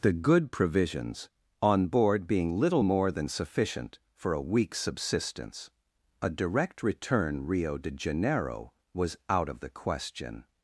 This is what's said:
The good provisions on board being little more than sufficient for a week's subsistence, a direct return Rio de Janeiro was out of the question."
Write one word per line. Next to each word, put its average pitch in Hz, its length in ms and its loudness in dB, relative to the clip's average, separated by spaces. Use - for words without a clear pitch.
The 104 120 4
good 143 380 2
provisions 80 760 0
on 98 240 6
board 104 400 2
being 85 340 0
little 165 220 2
more 95 320 2
than 78 160 -4
sufficient - 720 -4
for 90 180 -2
a 73 80 0
week's 101 380 0
subsistence, - 920 -6
a 98 80 0
direct 98 560 -2
return 82 640 0
Rio 82 300 0
de 76 140 -6
Janeiro 76 800 -2
was 87 220 -2
out 90 180 2
of 65 140 -10
the 67 80 -10
question." 62 760 -6